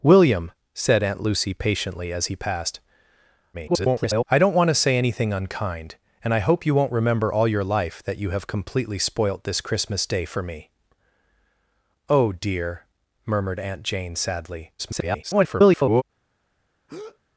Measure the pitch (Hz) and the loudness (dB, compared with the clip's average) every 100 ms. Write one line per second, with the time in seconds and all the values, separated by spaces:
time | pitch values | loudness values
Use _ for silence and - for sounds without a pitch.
0 | 139 190 165 95 82 _ _ - - 110 | 10 8 8 4 -4 _ _ -4 2 4
1 | 98 101 107 101 101 90 107 101 98 87 | 2 -2 -2 -2 -2 -2 -2 0 -4 -8
2 | 87 87 - 95 104 87 85 - _ _ | -6 -4 -4 -6 -6 -4 -6 -10 _ _
3 | _ _ _ _ _ 87 78 175 127 123 | _ _ _ _ _ -12 -2 0 2 0
4 | 104 107 - 139 190 175 170 143 139 127 | 0 0 2 2 4 4 2 2 2 2
5 | 127 - 110 98 95 - 101 82 80 - | 0 0 -2 -2 -6 -6 -6 -6 -12 -18
6 | _ _ 117 113 95 175 151 143 139 120 | _ _ -2 0 2 0 2 2 2 2
7 | 117 117 104 107 113 104 95 104 85 - | 2 2 0 2 2 2 0 0 -2 -6
8 | - 98 101 95 - 107 - 131 107 98 | -8 -4 -4 -4 -4 -6 -2 -4 -4 -4
9 | - - 104 92 - 95 - 110 - 98 | -4 0 -2 -2 -4 -6 -4 -4 -4 -6
10 | - 95 80 - 90 78 - _ _ _ | -4 -4 -4 -6 -8 -10 -16 _ _ _
11 | _ _ _ _ _ _ _ _ _ _ | _ _ _ _ _ _ _ _ _ _
12 | _ 147 117 90 104 90 85 87 _ _ | _ 4 4 0 -4 -2 -4 -6 _ _
13 | _ _ - 104 95 92 98 95 123 98 | _ _ -2 -2 -2 -4 -6 -8 -6 -6
14 | 90 85 - 85 82 85 78 - - - | -6 -6 -6 -6 -8 -12 -14 -14 -8 -6
15 | - - - 208 180 180 202 175 131 117 | -4 -6 0 0 2 2 2 4 4 2
16 | - _ _ _ _ _ _ _ _ 165 | 0 _ _ _ _ _ _ _ _ -16
17 | 427 _ _ | -16 _ _